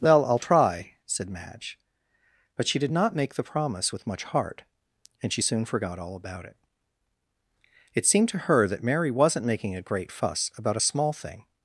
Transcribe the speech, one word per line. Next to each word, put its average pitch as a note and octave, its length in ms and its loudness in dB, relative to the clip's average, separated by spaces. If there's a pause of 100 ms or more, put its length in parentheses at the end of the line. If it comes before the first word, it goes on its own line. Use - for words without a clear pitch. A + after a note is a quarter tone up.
"Well, D#3 240 8
I'll A#2+ 140 2
try," G2 560 2 (100)
said - 240 -6
Madge. - 500 -14 (760)
But B2 120 -2
she - 120 -2
did C#3+ 120 0
not F3+ 240 0
make C#3+ 200 -2
the B2+ 80 -2
promise B2+ 500 -2
with - 160 -8
much G2 160 -6
heart, - 400 -4 (580)
and G#2 100 -2
she - 100 -2
soon A2+ 260 0
forgot F#2 340 -4
all F2+ 160 -10
about F#2 300 -12
it. G#1 100 -20 (1400)
It A#2+ 100 0
seemed A3 240 4
to F#3+ 80 -6
her B2 300 4
that G2 160 -4
Mary D3 260 0
wasn't C3 360 2
making G#2 300 -2
a F#2 60 -8
great F#2+ 300 -4
fuss - 440 -4
about A2 220 -2
a G#2+ 40 0
small D3+ 340 0
thing. - 320 -14 (180)